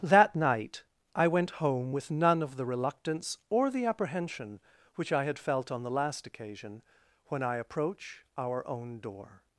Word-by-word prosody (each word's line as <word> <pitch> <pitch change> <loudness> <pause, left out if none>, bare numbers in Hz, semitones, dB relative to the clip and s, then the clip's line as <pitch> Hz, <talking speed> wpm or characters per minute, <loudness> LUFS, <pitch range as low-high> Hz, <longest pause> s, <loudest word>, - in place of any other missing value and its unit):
That 195 +2 +9
night 130 -9 +1 0.3
I 165 - +5
went 175 +1 +2
home 130 -4 -1
with 140 +3 -4
none 165 +1 +5
of 135 -3 -5
the 130 - -4
reluctance 135 +6 -3
or 250 +6 +4
the 260 -2 -2
apprehension 175 - -3 0.3
which 170 -3 -4
I 140 - +3
had 145 -1 -2
felt 130 -4 -1
on 125 -2 -5
the 120 - -6
last 140 +1 -1
occasion, 105 0 -13 0.4
when 140 -3 -4
I 120 -1 0
approach 155 - -5
our 125 0 -3
own 120 -1 -8
door. 100 -3 -13
140 Hz, 170 wpm, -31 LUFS, 125-170 Hz, 0.4 s, That